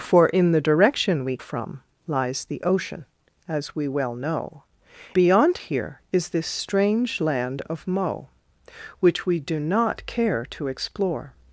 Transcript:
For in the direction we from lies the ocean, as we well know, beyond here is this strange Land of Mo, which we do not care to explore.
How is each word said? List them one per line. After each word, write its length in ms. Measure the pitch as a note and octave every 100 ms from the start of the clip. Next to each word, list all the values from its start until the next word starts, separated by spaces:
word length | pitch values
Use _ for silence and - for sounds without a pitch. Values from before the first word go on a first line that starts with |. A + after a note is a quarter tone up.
For 260 | - F3+ E3
in 240 | F#3 F3
the 80 | D#3+
direction 640 | D3+ D#3 G#3+ - - D#3+
we 140 | C3 C3
from 460 | - B2+ - C3+ _ _ -
lies 380 | C#3 B2+ C3+
the 180 | - D3
ocean, 420 | F3 F#3+ - - - _ _ _ -
as 280 | D3+ C#3 D#3
we 120 | C#3+
well 260 | C#3 B2+
know, 480 | A#2+ C#3+ D3+ - D3 _ _ _ - -
beyond 440 | F#3 F3+ F#3+ D#4 F4
here 440 | - C3+ F2+ C#3+ _
is 160 | F3+ -
this 180 | E3+ -
strange 720 | - - G3 G3+ A3 A#3+ -
Land 420 | D#3+ C3 B2+ C#3
of 240 | - E3+ -
Mo, 420 | F#3+ F3+ - - _ _ _ - - - -
which 260 | F3+ E3+
we 140 | - E3+
do 200 | C#3 D#3
not 460 | D3+ G#3 A3+ - -
care 380 | - A#3 A#2+ B2+
to 160 | - C#3+
explore. 680 | C3 - - F#3+ C3 C3+ _ _